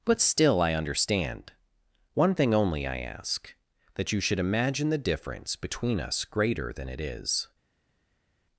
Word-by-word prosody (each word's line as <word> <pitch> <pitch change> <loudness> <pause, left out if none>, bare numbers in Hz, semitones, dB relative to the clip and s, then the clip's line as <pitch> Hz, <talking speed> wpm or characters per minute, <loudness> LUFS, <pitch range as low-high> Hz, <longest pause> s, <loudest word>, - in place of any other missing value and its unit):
But 230 0 +3
still 145 - +6
I 85 -1 +3
understand. 75 -3 -1 0.6
One 185 +1 +4
thing 140 -10 +3
only 85 -10 +2
I 65 -1 -4
ask 60 0 -5 0.4
that - - -2
you 100 - 0
should 100 -1 +1
imagine 125 +10 +1
the 155 0 +1
difference 135 - -4
between 120 -5 -3
us - - -1
greater 105 - -1
than 65 - -10
it 65 - -9
is. - - -2
105 Hz, 145 wpm, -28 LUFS, -, 0.6 s, still